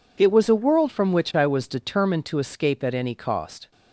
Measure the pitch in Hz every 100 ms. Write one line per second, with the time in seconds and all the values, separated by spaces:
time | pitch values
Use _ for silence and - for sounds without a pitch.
0 | _ - 196 220 214 220 254 320 302 -
1 | 196 175 160 165 143 139 123 131 - 202
2 | 196 170 - 151 135 - 147 135 127 123
3 | 123 117 - 101 78 - - _ _